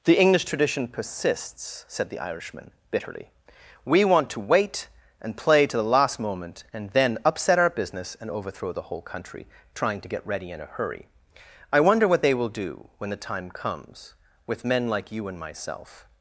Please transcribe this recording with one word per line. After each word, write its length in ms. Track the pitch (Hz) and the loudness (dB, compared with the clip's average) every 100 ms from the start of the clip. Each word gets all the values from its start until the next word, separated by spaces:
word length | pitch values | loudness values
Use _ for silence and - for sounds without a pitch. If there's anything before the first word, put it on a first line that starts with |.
"The 140 | - 170 | 6 6
English 280 | 190 185 | 8 6
tradition 420 | - 143 147 143 123 | 2 0 0 0 -4
persists," 960 | 120 107 - 160 - - - - - - | -6 -8 -2 0 0 -6 -14 -14 -14 -12
said 220 | - 107 | -6 -6
the 80 | 107 | -4
Irishman, 540 | 85 85 - - 65 _ _ | -6 -8 -10 -14 -18 _ _
bitterly. 400 | 104 - 50 - _ _ _ - - | -4 -4 -14 -16 _ _ _ -20 -16
"We 180 | - 170 | 2 4
want 280 | 202 170 131 | 6 4 2
to 80 | 120 | -8
wait, 480 | 104 175 202 - - _ _ _ | 2 2 2 -8 -14 _ _ _
and 160 | 113 107 | -10 -4
play 300 | - 151 143 | 4 4 4
to 100 | 120 | 0
the 160 | 110 | 2
last 260 | 127 139 - | 4 4 0
moment, 440 | 107 92 87 - - | -6 -4 -8 -14 -16
and 160 | 110 101 | -12 0
then 300 | 135 131 113 | 2 2 2
upset 360 | 156 - - 180 | 0 0 2 4
our 100 | 175 | 4
business 480 | - 95 92 90 - | 0 -6 -6 -10 -12
and 120 | 110 | -8
overthrow 420 | 107 95 - 92 | -6 -8 -8 -6
the 140 | 85 - | -6 -8
whole 160 | 85 | -10
country, 420 | - 90 - - - - _ | -8 -12 -12 -16 -16 -20 _
trying 260 | - 117 104 | -4 -2 -2
to 60 | 92 | -6
get 180 | 98 | -8
ready 240 | 98 98 90 | -4 -6 -6
in 100 | 80 | -12
a 60 | |
hurry. 440 | 76 - 101 55 - _ _ - - - - | -12 -6 -6 -6 -16 _ _ -20 -20 -20 0
"I 100 | 147 | 4
wonder 280 | 165 220 208 | 6 6 4
what 160 | 170 | 4
they 140 | 147 | 4
will 140 | 127 117 | 2 -2
do, 420 | 110 92 65 - _ | -4 -6 -8 -18 _
when 100 | 101 | -8
the 80 | 101 | -8
time 320 | - 98 90 | -6 -8 -8
comes, 640 | - 113 78 - - - _ _ _ | -8 -6 -6 -12 -20 -20 _ _ _
with 200 | - 113 | -8 -6
men 220 | 123 127 120 | 0 0 0
like 240 | 104 90 | -2 -4
you 160 | 110 98 | -8 -8
and 120 | 90 | -8
myself?" 680 | 78 76 - 65 - - - _ | -12 -10 -10 -12 -14 -20 -20 _